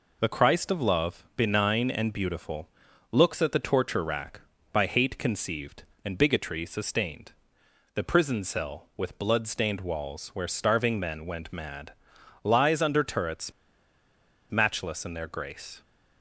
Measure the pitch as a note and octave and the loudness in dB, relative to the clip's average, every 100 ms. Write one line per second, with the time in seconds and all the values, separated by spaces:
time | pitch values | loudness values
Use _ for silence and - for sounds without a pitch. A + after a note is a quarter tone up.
0 | _ _ A2+ - C3 E3+ - F#3 A#2 E2+ | _ _ -2 6 6 6 0 0 4 4
1 | E2+ - _ - A2 G#2 G2+ A2 B2+ - | 2 -4 _ -2 2 4 4 2 0 0
2 | A2 G#2 F#2 E2+ - D2+ - _ _ _ | -2 -2 -4 -4 -6 -8 -10 _ _ _
3 | _ A#2+ E3+ - D#3 C#3+ - C3 B2+ G#2 | _ 4 4 4 0 0 2 2 2 -2
4 | D#2+ D2 - - _ _ _ G#2+ F#2+ B2 | -2 -4 -6 -16 _ _ _ 0 2 2
5 | C3 - B2 G#2 - D2+ C#2+ - - _ | 2 0 -2 -2 -6 -8 -10 -16 -20 _
6 | G2+ F#2 D3 B2 - D#2+ E2 - - - | -10 2 2 2 -2 -6 -6 -6 -4 -4
7 | F#2 D2 - _ _ _ _ _ _ - | -4 -8 -18 _ _ _ _ _ _ -6
8 | - F3 C#3+ A#2 F#2 F2+ D2+ D2 - - | 2 2 4 -2 -2 -4 -4 -8 -14 -6
9 | F#2 - G2+ A#2 A2 - G#2+ G2 F2+ D#2+ | -6 -4 0 0 0 -2 -2 -2 -4 -4
10 | C#2+ D2 - G2+ F2 - G#2+ A2 A#2+ A2 | -6 -10 -10 -6 -4 0 4 4 2 0
11 | F2 D#2 E2 E2+ D#2+ F2 D2+ C#2+ C#3+ - | -2 -6 -6 -6 -6 -8 -8 -10 -12 -20
12 | _ - - - G#2 A#2 D3 D#3 D#3 D3 | _ -20 -20 -6 2 4 4 2 2 2
13 | C#3 - E2+ D#2+ - _ _ _ _ _ | 0 -2 -2 -6 -12 _ _ _ _ _
14 | _ _ _ _ _ G#2+ G#2+ - F2 D#2+ | _ _ _ _ _ 0 0 0 -6 -6
15 | F2 E2 E2 - C#2+ - - - _ _ | -8 -6 -6 -6 -8 -10 -16 -18 _ _
16 | _ _ | _ _